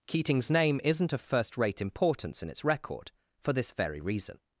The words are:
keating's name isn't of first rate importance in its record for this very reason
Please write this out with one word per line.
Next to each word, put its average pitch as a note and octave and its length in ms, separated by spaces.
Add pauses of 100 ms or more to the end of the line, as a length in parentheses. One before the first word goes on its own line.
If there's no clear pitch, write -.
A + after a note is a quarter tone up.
keating's D3 440
name D#3 320
isn't D#3+ 300
of C3 80
first - 360
rate A2 240
importance G2+ 640
in E2 60
its - 160
record C#3+ 460 (280)
for - 140
this B2+ 180
very D2+ 300
reason G2+ 380 (200)